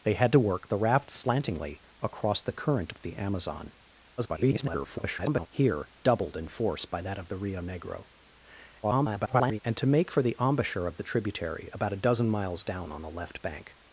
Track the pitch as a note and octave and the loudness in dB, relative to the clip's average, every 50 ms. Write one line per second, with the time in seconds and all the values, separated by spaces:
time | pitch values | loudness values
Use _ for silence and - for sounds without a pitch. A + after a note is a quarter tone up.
0 | _ A2 G2+ - B2+ B2 - C#3+ A#2 G2+ F2+ F2+ - - G#2+ G2 A2 A2 B2 C#3+ | _ 0 4 4 4 6 8 6 6 6 0 -2 -2 -2 0 2 4 4 4 4
1 | - - - - - B2+ A#2+ C#3 - - F#2 D2+ D2+ D2 D2 - - - - - | 2 2 0 2 2 2 2 2 0 -2 -4 -4 -6 -6 -8 -12 -16 -20 -8 -6
2 | - G#2+ - - - G#2 G2+ - - - - - - D#3 C#3+ A2+ E2+ - - - | -6 -6 -4 -2 0 0 0 0 -2 -4 -6 -2 0 0 2 2 0 -4 -8 -10
3 | - F2 - - G2 G2 G2+ F2+ - E2 D2+ D2+ D2 D2 - - - - - - | -10 -10 -6 -4 -2 -2 0 0 -2 -4 -4 -8 -10 -14 -16 -20 -20 -20 -20 -20
4 | - - - - A#2 - D#2+ - B2 C3 C#3 - - D3 - - - - - - | -20 -10 -4 -4 -4 -4 0 2 2 2 2 2 -2 -2 -2 -4 -4 -6 -6 -6
5 | - - - - - C#3 D3 B2 E2 - - - C#3 A#2+ F2 D2 C2+ - - - | -6 -6 -4 -2 -2 0 0 0 -2 -4 0 2 2 2 2 0 -6 -10 -14 0
6 | - B2+ A#2+ - G2 D2+ - D#2+ E2 E2 - - A#2 G2+ D2+ - - - - F2 | 4 4 4 4 2 -4 -4 -8 -8 -8 -4 -2 -2 -2 0 -2 -6 -6 -6 -6
7 | F2 F#2+ F#2 F#2+ F2 - G2 F#2 G2+ G2+ F#2+ F2+ E2+ F2+ F#2 F2 - - G1+ G1+ | -4 -6 -6 -6 -6 -8 -6 -4 -4 -4 -4 -4 -6 -6 -8 -8 -8 -10 -10 -10
8 | - - - - - - - - - - - - - - - - - G#2 A#2 C3+ | -12 -18 -20 -20 -20 -20 -20 -20 -20 -20 -20 -20 -20 -20 -14 -4 0 2 2 2
9 | D3 B2 G#2 F#2 G#2+ - - C3 B2+ B2 A2 G#2 - A#2 A2+ - - C3 C#3+ D#3 | 2 0 0 -2 -2 2 4 4 4 4 0 -2 -2 -2 -2 2 2 4 4 4
10 | F3+ - - D3 C3 A#2+ - - B2 C3 C#3+ C3+ G#2+ - - G2+ F2 F2 E2 - | 4 4 2 2 2 2 2 2 2 2 2 2 0 -2 -2 -2 -4 -4 -4 -6
11 | - - - A#2+ G2+ G#2 - - F2 D#2+ D#2 - - - - - G#2+ G2+ G2+ F#2+ | -8 -2 -2 0 0 0 -4 -2 -4 -4 -6 -6 -10 -12 -6 -4 -2 -2 -2 0
12 | - B2 B2 A2+ A#2+ A2 A2 G#2 G2 F#2 F2 E2 - - F#2+ F#2 F2 D2+ D2+ D2+ | 2 2 4 4 4 2 2 0 0 -2 -4 -4 -4 -4 -4 -4 -6 -6 -8 -8
13 | D#2 D#2+ D#2 F2 E2+ - - - - F2 D#2 D2 - - - - - - | -10 -8 -8 -8 -8 -8 -10 -8 -8 -8 -8 -8 -14 -18 -20 -20 -20 -20